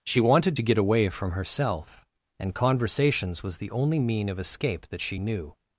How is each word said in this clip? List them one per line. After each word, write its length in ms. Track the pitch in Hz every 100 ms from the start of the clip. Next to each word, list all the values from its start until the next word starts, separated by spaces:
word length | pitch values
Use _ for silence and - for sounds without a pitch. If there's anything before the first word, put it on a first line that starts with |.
She 160 | - 127
wanted 380 | 113 151 185
to 80 | 147
get 160 | 117 107
away 300 | 98 113 101
from 240 | - 98
herself, 720 | 90 92 - 135 82 - - _ _ _ _
and 160 | 98
conversations 880 | - 123 131 113 - 147 - 92 85
was 160 | 98 85
the 120 | 101
only 280 | 113 147 160
mean 300 | 120 110 101
of 100 | 92
escape 480 | 92 - 139 87 -
that 140 | -
she 180 | - 95
knew. 380 | 104 107 82 - _